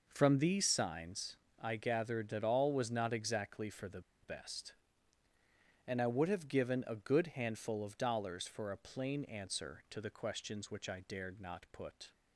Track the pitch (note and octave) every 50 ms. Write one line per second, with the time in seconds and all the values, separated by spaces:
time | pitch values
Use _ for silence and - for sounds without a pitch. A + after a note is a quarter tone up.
0 | _ _ - - D3 C#3 C#3+ C3+ D3+ F3 F#3+ - F#2+ - - - A2+ F2+ D#2+ E2
1 | E2 E2+ F#2+ - - - - _ _ _ _ - - A2+ A2+ G#2+ - A#2+ A#2 A2+
2 | A2+ A#2 A#2 A2+ G#2+ G#2 A2 G#2+ G#2+ A2 A#2+ C3 C#3 D3 C#3+ C3+ A#2+ A2 A#2+ A#2
3 | A#2 A#2 A#2+ A2+ G#2+ A2 A2+ G#2+ G2+ - - - A2 G#2 - - - F#2 F2 F#2
4 | F2 _ _ _ _ - E2 - - - - - - - - _ _ _ _ _
5 | _ _ _ _ _ _ _ _ _ _ _ _ _ _ _ _ _ - B2+ B2
6 | A#2+ A#2+ A#2+ B2+ D#3 F3+ G#3 F#3+ D#3 C3+ C#3 C3+ B2+ A#2+ B2+ B2+ A#2+ - A#2 G#2+
7 | - - C3 D#3 F3+ D#3 - C3+ A#2+ A2+ A2 - - - A2 G#2+ G#2 G2+ G2+ -
8 | B2+ B2 A#2 A2 G2+ F#2+ F2 F#2 - - - - A2 G2+ G2 - _ - - C3
9 | C3 C3+ C#3+ C#3+ C#3 - A2+ G#2 G2 F#2+ - - F2+ C#2 D#2+ - _ _ - A2
10 | G#2 G#2+ _ - - A2 F#2+ - - - A2 G#2+ G2 - G#2+ G2+ - - F#2+ F#2
11 | F#2 - G#2 F#2+ F#2 F#2 F2+ A2 F#2+ F2+ F2 E2 - _ - - F#2 D2 - _
12 | - - _ _ _ _ _